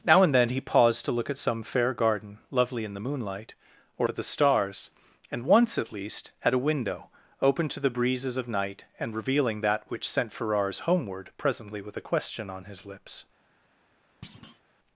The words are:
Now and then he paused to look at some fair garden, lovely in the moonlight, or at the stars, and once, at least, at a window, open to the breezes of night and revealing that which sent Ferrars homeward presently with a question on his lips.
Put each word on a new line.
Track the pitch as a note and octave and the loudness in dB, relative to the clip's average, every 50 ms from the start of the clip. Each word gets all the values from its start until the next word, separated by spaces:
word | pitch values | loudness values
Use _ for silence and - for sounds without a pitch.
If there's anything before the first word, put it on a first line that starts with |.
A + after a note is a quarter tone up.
| _ | _
Now | - D#3+ D3 F#3+ | 6 6 6 6
and | E3 C3+ | 6 6
then | B2+ A#2+ A#2 | 4 4 4
he | B2+ B2+ | 0 -4
paused | - - - C#3 A#2+ A#2 A2+ - - | -4 2 4 6 6 6 4 2 0
to | - | 0
look | A#2+ A#2+ A#2 - | -2 -2 -2 -2
at | C#3 | -2
some | - - C3 A#2 A2+ | 0 0 0 0 -4
fair | A2 - - C3 A#2+ B2+ B2 | -6 -4 0 0 0 0 0
garden, | - A#2 A2+ G#2+ G2+ G2+ G#2 G2+ - _ _ | 0 0 0 0 0 -6 -12 -18 -18 _ _
lovely | C#3 B2+ B2 A#2+ B2+ A#2 A2 | 0 0 0 0 -2 -6 -6
in | G#2 G2+ | -6 -8
the | G2+ | -8
moonlight, | G#2 C3 D3 C3+ A2+ G2 F#2+ G2+ A2+ - - _ _ _ _ _ _ _ _ - | -6 -6 -6 -6 -6 -6 -8 -8 -10 -14 -20 _ _ _ _ _ _ _ _ -2
or | B2 A#2 | 0 0
at | A#2 | 0
the | - | -2
stars, | G#2+ - - - D3 C#3+ C3+ A2 G2+ G2 G2 - - - _ _ _ _ _ _ - _ | -2 -2 2 2 4 4 4 2 0 0 -4 -8 -10 -10 _ _ _ _ _ _ -12 _
and | - B2 A#2+ | -8 -8 4
once, | C#3+ F#3+ A#3 A#3+ A3+ - - | 6 6 6 6 4 2 -2
at | A#2 - | -2 -4
least, | A2 G2+ G2 G#2 - - - - _ _ | -6 -8 -6 -4 -6 -6 -8 -10 _ _
at | - B2+ | 0 2
a | B2 B2+ | 2 4
window, | C3 D3+ D#3 C#3+ A#2 G2+ F2+ E2 E2 - _ - _ _ _ _ | 2 0 0 0 -2 -4 -4 -6 -10 -20 _ -20 _ _ _ _
open | C#3+ C#3 C3+ - D#3+ D3 | 2 2 2 2 -2 -2
to | - D3 | -2 0
the | C#3 C3+ | -2 -2
breezes | A#2 B2 A#2+ B2+ B2+ B2 C3 C3 A#2+ | 0 0 0 0 0 -2 -2 -4 -4
of | B2+ A#2+ | -4 -4
night | A#2+ A2 G2+ G2 G2+ G2 - - _ _ - | -2 -2 -2 -2 -4 -6 -12 -18 _ _ -8
and | D3+ A#2+ G#2+ | -8 -6 -6
revealing | A2 G#2 C3 C3+ D3 C3+ A#2+ G#2+ G#2+ | -4 -2 0 0 2 2 0 -2 0
that | G#2 G#2 G#2+ - - _ | 0 0 0 0 -2 _
which | B2 G#2+ - - | -6 -4 -2 0
sent | - C3+ B2 A2 | 0 0 0 -2
Ferrars | - - A#2+ A2 G#2+ G#2 G2 G2 G2 - | -6 -6 -2 0 0 2 0 0 -2 -4
homeward | - - F#3 E3+ C3 G2 F#2 F#2+ G2 - _ - | 0 0 0 0 0 -4 -8 -10 -12 -14 _ -2
presently | - C#3+ B2+ - A2+ G#2 G#2 G#2 | 0 0 0 0 -8 -8 -8 -8
with | G2 G#2 - | -8 -8 -10
a | A2+ | -10
question | - - E3+ D3+ - - - - G#2+ G2 | -4 -2 -2 -2 -2 -4 -10 -8 -8 -8
on | F#2+ F#2+ F#2 | -10 -12 -12
his | G2+ G2+ F#2 - | -12 -12 -12 -12
lips. | G2+ G2 G2 _ - - - - _ _ _ _ _ _ _ _ _ _ _ _ _ _ _ _ _ _ _ - - - - - - - _ _ _ _ _ _ _ _ | -12 -14 -14 _ -12 -12 -12 -12 _ _ _ _ _ _ _ _ _ _ _ _ _ _ _ _ _ _ _ -18 -18 -18 -20 -20 -20 -20 _ _ _ _ _ _ _ _